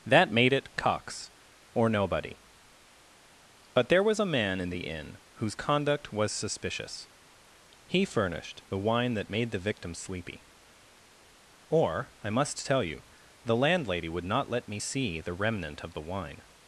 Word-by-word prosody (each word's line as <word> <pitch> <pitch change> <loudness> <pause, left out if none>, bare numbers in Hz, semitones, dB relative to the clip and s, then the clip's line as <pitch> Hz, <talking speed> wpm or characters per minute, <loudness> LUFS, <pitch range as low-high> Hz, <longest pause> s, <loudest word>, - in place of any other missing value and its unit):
That - - +8
made 120 +4 +7
it 135 - 0
Cox - - -1 0.4
or 115 -1 +4
nobody. 100 -4 0 1.3
But 125 -1 +4
there 180 +3 +8
was 220 0 +3
a 215 - +4
man 110 - +1
in 90 -1 -3
the 90 0 -6
inn 75 -1 -9 0.2
whose 105 -2 -4
conduct 145 0 +1
was 105 -1 0
suspicious. - - -4 0.8
He 185 +2 +3
furnished 95 - -3
the 100 - -3
wine 120 +4 +2
that 100 -3 -4
made 115 +3 -1
the 105 - -3
victim 95 -3 -4
sleepy 90 +1 -10 1.3
or - - +2
I - - -3
must - - 0
tell - - +2
you - - -6 0.4
the 115 - +2
landlady 125 - +2
would 90 +1 -5
not 120 +7 0
let 120 +1 -2
me 105 -1 -7
see 105 -7 -2
the 85 - -6
remnant 95 -6 -3
of - - -11
the - - -8
wine. 90 +3 -8
105 Hz, 160 wpm, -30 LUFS, 90-125 Hz, 1.3 s, That